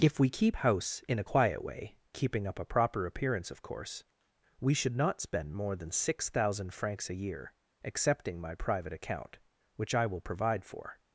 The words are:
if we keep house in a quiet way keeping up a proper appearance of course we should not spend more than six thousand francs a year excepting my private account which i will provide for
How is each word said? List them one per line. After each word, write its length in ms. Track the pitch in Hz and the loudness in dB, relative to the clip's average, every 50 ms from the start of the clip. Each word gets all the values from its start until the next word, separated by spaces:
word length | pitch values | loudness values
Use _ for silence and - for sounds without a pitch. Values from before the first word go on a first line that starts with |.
if 180 | 151 151 - - | 6 6 6 6
we 120 | 139 131 | 4 4
keep 260 | - - 220 226 - | 6 4 4 4 4
house 480 | - - 123 104 90 - - - - - - | 4 4 4 4 4 0 -4 -8 -8 -4 -2
in 100 | 127 107 | -2 -2
a 60 | |
quiet 420 | 98 - - 139 123 101 82 50 - | -2 2 4 4 4 4 2 -2 -6
way 320 | - - - - - - _ _ _ | -6 -6 -8 -10 -12 -14 _ _ _
keeping 340 | - - 139 127 - 110 101 | -4 -2 0 0 0 0 -2
up 120 | 95 - - | -2 -4 -6
a 80 | 87 | -8
proper 400 | _ - 120 117 113 - 107 92 | _ 4 4 4 4 2 -2 -2
appearance 440 | 87 - - 143 131 120 95 87 - | -2 -2 -2 -2 0 0 -2 -4 -6
of 120 | - - | -12 -12
course 420 | - - - - - - - - - _ _ _ _ _ _ _ _ _ _ _ | -10 -10 -8 -8 -8 -10 -10 -12 -14 _ _ _ _ _ _ _ _ _ _ _
we 140 | 120 131 147 | 0 2 2
should 200 | - - 123 120 | 2 0 0 2
not 280 | 123 143 175 - - | 2 2 0 0 -2
spend 320 | - - - 87 76 73 78 | -6 -4 -4 -4 -4 -4 -4
more 200 | 101 104 101 98 | -4 -2 -2 -2
than 160 | 85 - 90 | -4 -6 -4
six 380 | - - - - 160 - - - | -2 -2 0 0 -2 -2 -4 -2
thousand 460 | - 127 110 104 101 104 95 90 - | 0 2 2 2 2 0 -4 -8 -6
francs 340 | - - 107 104 101 - - | -4 -4 -4 -2 -4 -6 -6
a 60 | 92 | -4
year 400 | 92 98 98 85 69 62 - _ _ _ _ _ _ | -4 -4 -4 -4 -6 -10 -14 _ _ _ _ _ _
excepting 560 | - - - - - 147 143 - _ - 87 85 | -10 -6 -4 0 2 2 2 2 _ -6 -6 -4
my 160 | 85 82 82 | -6 -8 -6
private 380 | - - - 107 95 85 82 | -4 0 0 0 0 -2 -6
account 460 | 82 - - - 98 76 - - - - _ _ _ _ _ _ _ | -10 -8 -6 -6 -6 -6 -6 -12 -16 -20 _ _ _ _ _ _ _
which 180 | - 110 - - | -6 -4 0 2
i 100 | 117 117 | 2 2
will 160 | 107 92 87 | 2 -2 -6
provide 460 | - - 90 87 110 113 113 101 - | -6 -6 -4 0 0 0 0 -2 -4
for 340 | - - - 82 - - _ _ _ | -8 -12 -12 -12 -12 -14 _ _ _